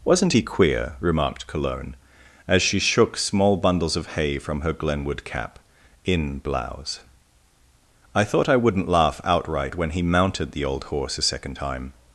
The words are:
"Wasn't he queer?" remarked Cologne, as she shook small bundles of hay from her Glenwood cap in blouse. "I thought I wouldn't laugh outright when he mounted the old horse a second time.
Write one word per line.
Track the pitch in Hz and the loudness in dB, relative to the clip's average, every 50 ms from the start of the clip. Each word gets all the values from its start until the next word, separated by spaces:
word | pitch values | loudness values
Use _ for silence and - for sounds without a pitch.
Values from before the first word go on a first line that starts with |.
| - | 4
"Wasn't | - 175 180 196 175 | 4 4 4 4 4
he | - 117 | 4 4
queer?" | - - - - 95 76 64 58 60 67 71 - | 2 2 2 4 4 4 4 0 -4 -6 -8 -2
remarked | 82 90 80 78 73 65 - - - - | 0 0 2 2 0 -2 -4 -8 -14 -8
Cologne, | - 78 69 67 64 64 65 65 65 - _ _ _ - - - _ - _ | -6 -4 -4 -4 -4 -6 -10 -12 -14 -16 _ _ _ -20 -20 -20 _ -18 _
as | - 92 92 | 2 2 2
she | - - - 95 | 2 2 0 0
shook | - - - 123 113 - - | 0 0 4 4 4 4 2
small | - - - - 101 98 101 101 | -6 -6 -2 2 4 4 4 4
bundles | 85 95 92 90 87 82 80 - | 4 2 2 2 2 0 0 -2
of | 87 78 - - | -4 -6 -4 -4
hay | 82 78 73 71 67 | -2 0 0 -2 -4
from | - - 76 73 | -4 -6 -6 -2
her | 76 82 | -2 -4
Glenwood | 78 - 78 76 73 73 71 71 69 - - | -4 -2 -2 -2 -2 -2 -4 -6 -6 -8 -10
cap | - - 65 55 - - - _ _ _ _ _ _ _ _ _ | -8 -8 -8 -8 -8 -14 -20 _ _ _ _ _ _ _ _ _
in | - 92 85 76 71 69 67 | -2 0 0 0 -4 -6 -6
blouse. | - 71 69 64 58 62 - - 71 - - - - - _ _ _ _ _ _ _ _ _ _ _ _ _ _ _ _ _ _ _ _ - | -6 -4 -4 -4 -6 -8 -12 -12 -12 -12 -12 -12 -16 -20 _ _ _ _ _ _ _ _ _ _ _ _ _ _ _ _ _ _ _ _ 0
"I | 104 104 | 0 2
thought | - - 165 156 156 | 2 2 2 4 4
I | 139 | 4
wouldn't | 123 117 117 92 95 85 87 | 4 4 2 2 2 0 2
laugh | 87 85 80 76 - - - | 4 4 4 4 2 -2 0
outright | 92 87 85 - 78 80 71 69 67 73 | 0 0 0 0 -2 -2 -2 -2 -4 -2
when | 87 82 80 | -4 -4 -2
he | 80 92 | -2 -2
mounted | 87 85 87 90 92 98 95 - 82 67 | 0 2 4 4 2 2 0 -4 -6 -6
the | - 73 69 | -4 -4 -2
old | 67 69 67 - | -2 -2 -4 -6
horse | - 76 71 65 64 - - | -6 -4 -4 -4 -4 -4 -4
a | |
second | - - 65 60 - 69 65 | -2 -2 -4 -4 -8 -10 -10
time. | - 71 69 65 64 65 65 - _ _ _ | -8 -6 -6 -6 -8 -10 -12 -14 _ _ _